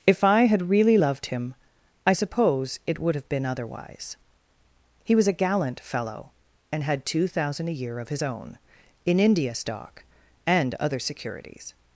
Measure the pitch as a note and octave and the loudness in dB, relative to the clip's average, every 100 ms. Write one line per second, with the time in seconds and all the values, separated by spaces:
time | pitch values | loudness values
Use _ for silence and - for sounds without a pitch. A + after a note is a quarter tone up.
0 | - F#3+ G3 G#3+ A#3+ G#3 F3 G3+ G#3+ A3 | 4 4 4 4 4 2 2 4 6 4
1 | D3 C3+ - B2 B2 - _ _ _ _ | 2 0 -6 -6 -6 -12 _ _ _ _
2 | - F#3+ G3 - G#3+ C3+ C3 - - D#3+ | 0 0 -2 2 2 2 -4 -6 -6 -2
3 | E3 D3 - C#3 C3 B2+ A#2 A#2+ - - | -2 -2 -4 -4 -2 -4 -8 -10 -14 -16
4 | - - _ _ _ _ _ _ _ _ | -16 -16 _ _ _ _ _ _ _ _
5 | - A3 G3+ F3+ F#3 G3 C#3 B2 - B2 | 2 4 4 2 0 0 -2 -4 -6 -4
6 | A2+ A2 - _ _ _ _ D#3 D3 C#3 | -4 -8 -16 _ _ _ _ -4 -2 -2
7 | - D#3+ F3 - D3 D3 E3 D3+ A#2+ A#2+ | -2 -2 -2 -2 -4 -4 -6 -6 -6 -8
8 | A#2 C#3+ C#3+ A2+ B1+ - _ _ _ _ | -6 -4 -4 -6 -12 -18 _ _ _ _
9 | - F3+ G#3+ F#3+ C3 A2+ - G#2+ - - | 0 4 4 4 0 -4 -6 -8 -12 -20
10 | _ _ _ _ - F3+ B2+ - D3+ C3 | _ _ _ _ 0 2 2 0 -2 -2
11 | - C#3+ A2+ F#2 - - - _ _ | -6 -8 -10 -12 -16 -18 -20 _ _